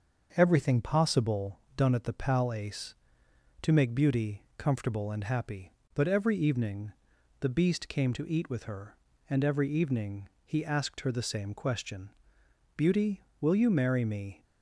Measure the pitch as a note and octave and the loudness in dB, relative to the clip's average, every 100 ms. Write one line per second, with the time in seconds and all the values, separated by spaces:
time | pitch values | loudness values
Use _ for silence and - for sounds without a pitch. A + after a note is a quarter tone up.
0 | _ _ _ - F3 D#3+ - B2 - D#3 | _ _ _ 4 6 6 4 0 2 2
1 | D#3+ - A2 G#2 G2 - _ - C3+ B2 | 4 2 0 -2 -4 -10 _ 0 2 2
2 | - - - C3 B2 A2 G#2 - - - | -2 -6 -2 0 0 -4 -8 -10 -14 -16
3 | _ _ _ _ _ - - D#3 B2+ A#2 | _ _ _ _ _ -6 4 4 4 2
4 | D3 A#2+ G#2+ G2+ _ - D3+ C3+ - G#2+ | 2 2 -4 -8 _ -4 0 0 -2 -4
5 | G#2 G#2 G2 B2+ - G2+ F#2 _ _ - | -4 -4 -2 -4 -4 -12 -14 _ _ 0
6 | D3+ G3+ A3 G3 D3+ B2 A2 G2 G#2 - | 2 2 2 2 2 2 -2 -4 -10 -14
7 | _ _ _ _ C3+ B2 F3+ E3 - - | _ _ _ _ -2 2 2 0 -4 -2
8 | C3 - D#3 D#3+ E3 A#2+ - G2 G2+ - | 0 -2 -4 -4 -4 -8 -8 -12 -14 -20
9 | _ _ _ C3+ C#3+ C#3+ C#3 D3+ D#3+ A#2+ | _ _ _ 0 2 2 0 0 0 0
10 | G2+ G2+ G2 _ _ D3+ D#3+ D3 C#3 - | -2 -8 -12 _ _ -4 -2 -2 -4 -4
11 | C3+ A#2+ - G#2+ G2+ G#2 C3+ A#2 - G2 | -4 -2 -4 -6 -6 -4 -4 -4 -6 -12
12 | G2 _ _ _ _ _ _ - D#3 G3+ | -14 _ _ _ _ _ _ 0 2 2
13 | G#3 G3 _ _ D3 G3+ A#3+ D#3+ B2+ B2+ | 0 -4 _ _ 2 4 4 4 2 2
14 | A2+ G#2 G2 - _ _ | 0 -2 -8 -14 _ _